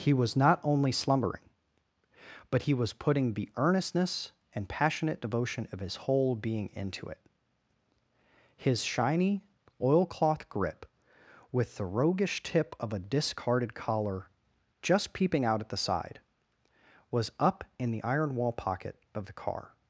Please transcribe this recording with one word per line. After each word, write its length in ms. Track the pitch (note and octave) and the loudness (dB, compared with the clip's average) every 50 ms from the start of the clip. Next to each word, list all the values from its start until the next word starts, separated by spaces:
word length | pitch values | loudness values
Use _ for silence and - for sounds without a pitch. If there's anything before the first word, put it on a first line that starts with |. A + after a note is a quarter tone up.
He 120 | - D3 C#3+ | 4 4 4
was 220 | B2+ B2 A2+ - | 4 4 2 4
not 240 | C3+ C3+ D3+ F3+ - - | 6 6 6 6 6 2
only 280 | D3 D3 C#3+ C#3 C3+ | 2 2 4 2 2
slumbering, 520 | B2 - - C#3+ C3+ C3+ A2+ F#2 - - _ - _ _ _ _ _ _ _ _ _ _ _ _ _ - - - - - - _ | 0 0 2 2 2 4 2 0 -2 -4 _ -20 _ _ _ _ _ _ _ _ _ _ _ _ _ -20 -20 -20 -20 -20 -6 _
but 140 | - B2 | -2 0
he 120 | - D3 C#3+ | 2 2 2
was 200 | B2 A#2+ G#2 - | 2 2 0 -2
putting 400 | _ - D3+ C#3+ C#3 C3 A#2+ G#2 | _ 2 2 4 4 2 2 0
the 160 | G#2 G2 - _ | -2 -4 -4 _
earnestness 720 | A#2 C3 E3 F#3 F#3+ F3 - - F3 F3+ F3+ - - - - _ _ _ _ - | 0 2 4 4 2 0 0 0 0 0 0 -2 -8 -10 -12 _ _ _ _ -8
and 140 | A#2 G2 - | -8 -6 -6
passionate 500 | - - C#3+ D#3 - - D#3+ D#3 D#3 - | 0 2 2 2 2 0 -2 -2 -2 -4
devotion 480 | - A2 A#2 A#2 A#2+ A#2+ - - A2 - - | -4 -2 0 0 -2 -2 -4 -6 -8 -8 -8
of 80 | F#2+ | -8
his 160 | G2 F2+ - | -8 -8 -8
whole 400 | - - - C3+ C3+ C3+ C3 B2 | -6 -2 0 2 2 2 2 0
being 320 | A2 A2 A2+ A2+ G#2+ G2+ - | 0 -2 -2 -2 -2 -4 -6
into 360 | - G#2 G2 G2 - - - | -6 -6 -6 -6 -6 -8 -12
it. 120 | - - _ _ _ _ _ _ _ _ _ _ _ _ _ _ _ _ _ _ _ _ _ _ _ _ _ _ _ _ | -12 -14 _ _ _ _ _ _ _ _ _ _ _ _ _ _ _ _ _ _ _ _ _ _ _ _ _ _ _ _
His 260 | _ - C3+ B2+ A2+ | _ 0 0 0 0
shiny, 600 | - - - - A#2 B2+ D#3 E3+ F#3 G3 G3+ F#3+ _ _ _ _ _ - _ _ | -2 -4 -2 0 0 2 2 2 2 0 0 -2 _ _ _ _ _ -20 _ _
oilcloth 680 | - C3 D3 E3+ F#3 F3+ - - E3 D#3 D#3 - - | 2 4 4 4 4 2 0 0 2 2 2 -2 -6
grip, 380 | _ - G#2 F#2 D#2 - _ - _ _ _ _ _ _ - - - - - - _ | _ -2 -2 -2 -2 -2 _ -20 _ _ _ _ _ _ -20 -20 -20 -20 -20 -14 _
with 240 | - B2 A2+ - - | -2 -2 -2 -2 -4
the 80 | - G#2 | -8 -6
roguish 580 | F2+ F#2+ A2+ C#3 E3 F#3+ F#3 G3+ F3 - - - | -2 0 2 2 2 2 2 -2 -2 -2 -6 -8
tip 340 | - - E3 D#3 - - - | 0 0 0 0 0 -6 -8
of 140 | - G#2+ A2 | -6 -4 -4
a 60 | G2 | -6
discarded 760 | F#2 G2 C3+ D3 D3+ - - - - B2 A#2+ B2 B2 G#2+ - | -4 -2 -2 -2 -2 -2 -6 -4 -2 0 2 2 0 -2 -6
collar 560 | - - - A2 G#2+ G#2+ G#2 F#2+ F#2+ - - _ _ _ _ _ _ _ _ _ _ | -6 -4 -2 0 0 0 -2 -4 -6 -8 -12 _ _ _ _ _ _ _ _ _ _
just 300 | - - F3 G3+ - - | 0 2 2 2 0 -4
peeping 320 | _ - - - - D3 B2+ | _ -2 0 0 2 0 2
out 160 | A2+ A2 G#2+ | 2 0 0
at 80 | G#2+ | -2
the 100 | - G2+ | -6 -6
side, 440 | F#2+ - - F#2 E2+ - - - - _ _ _ _ _ _ _ _ _ _ _ _ _ - - - _ _ | -4 -2 -2 -2 -2 -2 -8 -14 -18 _ _ _ _ _ _ _ _ _ _ _ _ _ -20 -20 -20 _ _
was 220 | - A#2+ A2 - _ | -2 -2 -2 -2 _
up 280 | - C3+ F3+ F#3 - - _ _ | 2 2 2 2 0 -14 _ _
in 140 | - B2+ A#2 | -4 -4 -2
the 120 | A2+ - - | -2 -2 -2
iron 320 | A2+ C3 D3+ D#3 D3 C3 | -2 0 0 0 -2 -2
wall 160 | A#2+ A#2+ A#2+ | -2 -2 -2
pocket 480 | A2+ - - F#2+ F#2 - - G2+ - _ _ _ _ | -4 -4 -4 -4 -4 -4 -6 -12 -12 _ _ _ _
of 100 | G#2+ G2 | -10 -10
the 140 | G2+ - - | -10 -14 -8
car. 380 | - - F2+ - - - _ _ _ | -8 -6 -6 -8 -12 -14 _ _ _